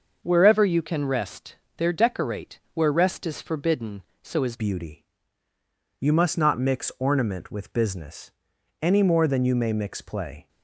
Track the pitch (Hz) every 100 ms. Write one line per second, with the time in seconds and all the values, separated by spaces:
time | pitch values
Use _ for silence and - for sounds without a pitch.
0 | _ _ 180 175 196 214 202 170 160 156
1 | 139 131 98 - - - _ - 170 170
2 | 233 - 131 101 - - _ - 156 147
3 | 185 - 170 147 - 156 160 147 113 101
4 | - _ - 160 127 117 107 92 82 76
5 | _ _ _ _ _ _ _ _ _ _
6 | 139 156 175 - 151 110 131 131 - -
7 | 131 143 113 92 - 101 - 117 110 95
8 | 73 - - _ _ _ _ _ 165 202
9 | 190 165 160 131 127 123 113 110 101 -
10 | - 104 80 71 - _